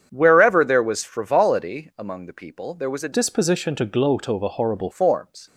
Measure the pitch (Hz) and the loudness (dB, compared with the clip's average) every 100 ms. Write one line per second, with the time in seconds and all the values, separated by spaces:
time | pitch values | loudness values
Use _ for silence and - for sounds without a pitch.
0 | _ 127 160 160 226 185 135 127 113 107 | _ 2 6 8 6 4 2 2 0 -6
1 | - - 104 151 208 110 82 127 156 - | -8 -10 -2 0 2 0 -4 -12 -16 -14
2 | 101 92 87 - 85 76 101 175 135 139 | -12 -12 -14 -16 -18 -14 -14 -8 -8 -6
3 | 151 233 233 - 165 180 - 143 117 120 | -4 -4 -2 -2 -2 -2 -4 -4 -2 0
4 | 143 123 - 101 98 - 113 104 95 - | 0 0 -4 -4 -4 -4 -4 -4 -8 0
5 | 185 110 - - - | 0 0 -4 -20 -20